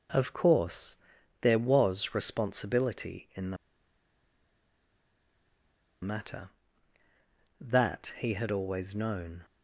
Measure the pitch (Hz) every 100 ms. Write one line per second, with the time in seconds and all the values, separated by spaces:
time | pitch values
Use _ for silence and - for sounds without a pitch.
0 | _ 139 131 - 175 139 90 - - -
1 | _ _ _ _ 123 113 120 139 104 92
2 | - 107 - - 104 - 104 123 127 -
3 | 92 92 - - 95 95 _ _ _ _
4 | _ _ _ _ _ _ _ _ _ _
5 | _ _ _ _ _ _ _ _ _ _
6 | 95 107 - - 90 _ _ _ _ _
7 | _ _ _ _ _ _ 131 127 110 -
8 | - - 120 98 110 101 95 95 92 101
9 | 110 98 85 85 87 _